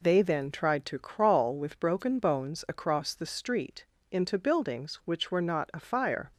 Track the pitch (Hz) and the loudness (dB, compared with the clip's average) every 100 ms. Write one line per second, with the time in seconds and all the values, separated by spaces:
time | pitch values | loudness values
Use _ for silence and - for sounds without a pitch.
0 | 170 185 180 151 139 - 160 147 - 139 | 6 6 4 0 -2 -2 0 0 -2 -10
1 | - - 214 170 120 143 147 - 170 185 | -10 2 4 6 4 -2 -6 -2 -2 0
2 | 254 262 190 139 135 160 - - 170 151 | -2 0 2 2 -2 -8 -10 -6 -2 -2
3 | 147 - 160 - - 240 - - _ _ | -2 -8 -10 -8 -4 -4 -4 -12 _ _
4 | _ 185 180 196 277 330 202 120 147 - | _ -2 0 0 2 2 0 -6 -8 -12
5 | - 170 - 180 175 160 - 160 - 247 | -6 -4 -2 -2 0 -2 -4 -10 -4 -2
6 | 240 117 - | 0 -2 -6